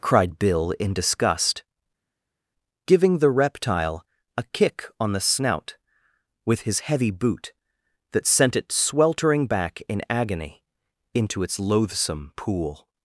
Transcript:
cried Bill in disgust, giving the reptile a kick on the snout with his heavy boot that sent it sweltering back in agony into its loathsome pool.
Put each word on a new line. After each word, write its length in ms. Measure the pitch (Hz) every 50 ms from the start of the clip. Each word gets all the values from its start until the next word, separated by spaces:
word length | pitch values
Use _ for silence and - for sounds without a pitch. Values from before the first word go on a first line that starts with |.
cried 380 | - - 131 107 92 87 82 _
Bill 320 | 101 101 90 80 80 87
in 220 | - - - 98 98
disgust, 680 | 92 90 - - - 123 101 82 - - - - - _ _ _ _ _ _ _ _ _ _ _ _ _ _ _ _ _ _ _ _ _ _ _ _ _
giving 320 | - 185 175 180 190 180
the 120 | 160 151 143
reptile 760 | 127 131 143 143 _ - - 123 95 87 80 80 80 82 _ _ _ _ _ _ _
a 60 | - 113 _ -
kick 320 | - 208 170 _ - - - _ _
on 120 | 113 104
the 80 | 98 98
snout 560 | - - - - 135 127 95 78 _ - - _ _ _ _ _ _ _ _ _ _ _ _ _ _
with 160 | 113 113 -
his 180 | - 110 101
heavy 320 | - - - 151 131 127 107
boot 420 | 95 90 123 123 90 - - - _ _ _ _ _ _ _ _ _ _ _ _
that 140 | - 110 -
sent 300 | - - - 139 127 -
it 160 | 113 - -
sweltering 760 | - - - - - 143 151 160 156 - 160 156 147 147 143
back 360 | 110 117 98 87 85 _ - -
in 140 | - 107 101 - -
agony 540 | 117 117 120 104 95 82 78 69 - _ _ _ _ _ _ _ _ _ _ _ _
into 280 | 123 110 104 - 98
its 160 | 92 87 - -
loathsome 720 | 98 98 104 107 110 92 - - - - 80 76 73 71 _
pool. 520 | - - 113 98 87 82 73 71 - _ _ _ _